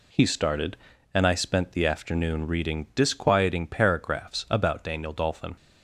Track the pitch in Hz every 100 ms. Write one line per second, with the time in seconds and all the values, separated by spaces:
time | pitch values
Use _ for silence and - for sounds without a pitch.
0 | _ - 123 - 80 76 80 - - _
1 | _ 95 92 90 - 92 90 90 80 76
2 | - 82 82 80 78 85 80 78 76 -
3 | 139 - - 98 95 85 82 - 107 82
4 | - 71 - - - 110 92 73 85 80
5 | 78 78 80 - 82 80 _ _